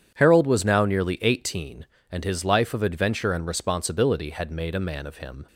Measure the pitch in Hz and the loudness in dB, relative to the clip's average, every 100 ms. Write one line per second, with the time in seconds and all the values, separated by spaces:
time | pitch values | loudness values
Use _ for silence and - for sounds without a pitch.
0 | _ - 147 170 135 120 101 104 104 98 | _ 4 6 8 6 2 4 4 4 0
1 | 90 87 110 123 - 92 76 82 - _ | 0 0 0 0 -4 -8 -10 -14 -20 _
2 | _ 90 95 90 95 104 117 117 101 82 | _ -6 -4 -4 2 2 2 0 -2 0
3 | 101 113 107 87 82 - - 90 - 87 | -2 0 -2 -2 -4 -4 -2 -4 -4 0
4 | 135 87 73 - 78 80 82 92 90 71 | 0 0 -4 -8 -8 -6 -6 -4 -6 -6
5 | 71 - 67 67 - | -10 -12 -14 -14 -18